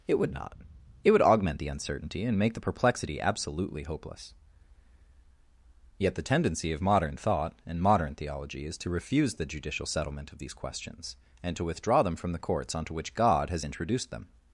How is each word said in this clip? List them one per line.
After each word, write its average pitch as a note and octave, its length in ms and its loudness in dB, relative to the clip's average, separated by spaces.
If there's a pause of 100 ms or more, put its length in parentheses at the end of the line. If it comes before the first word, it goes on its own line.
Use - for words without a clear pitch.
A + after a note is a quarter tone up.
It - 80 4
would - 180 0
not. - 240 -10 (460)
It - 80 8
would A3+ 100 6
augment F#2+ 400 6
the D2 100 -2
uncertainty, D2 540 -4
and A2+ 160 2
make A2+ 160 4
the A2+ 60 -6
perplexity F#2+ 600 0
absolutely D#2+ 640 -2
hopeless. - 500 -10 (1600)
Yet F#2 180 2
the D#2+ 80 -4
tendency A2+ 480 2
of D#2 120 -2
modern F2+ 360 4
thought E2 380 0 (100)
and E2+ 160 -4
modern F2+ 320 4
theology C#2+ 520 -8
is E2 140 -8
to F2+ 120 -4
refuse B2+ 440 0
the E2 100 -4
judicial D2 420 -8
settlement D2 440 -4
of C#2 60 -18
these C2+ 160 -12
questions, - 600 -12 (260)
and F2 140 -4
to F2 80 -4
withdraw A2 400 2
them E2+ 120 2
from F2 160 -4
the E2 80 -4
courts - 360 -2
onto D#2+ 180 -4
which D#2+ 220 -6
God F2 340 4
has D#2+ 160 -2
introduced E2 480 -4
them. B1 160 -12 (260)